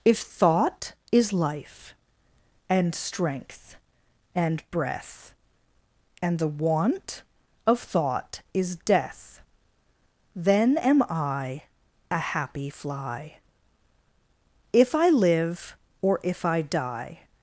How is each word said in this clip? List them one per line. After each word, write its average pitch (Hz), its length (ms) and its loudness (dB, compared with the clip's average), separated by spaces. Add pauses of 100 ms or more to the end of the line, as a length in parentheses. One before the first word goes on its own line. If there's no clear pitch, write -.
If 226 140 6
thought - 760 0 (180)
is 233 220 4
life 151 600 -4 (760)
And 180 260 2
strength - 800 -6 (580)
and 165 380 -2
breath, - 600 -6 (920)
And 175 180 -2
the 160 80 0
want 160 760 -2 (440)
Of 240 120 2
thought 139 600 -4 (140)
is 180 240 -4
death; - 640 -2 (920)
Then 202 420 4
am 277 320 4
I 139 540 -4 (460)
A 180 80 -2
happy 143 520 -6
fly. 139 680 -10 (1400)
If 240 220 6
I 330 140 4
live, 175 640 2 (260)
Or 190 220 0
if 180 220 -4
I 165 160 0
die. 139 580 -6 (240)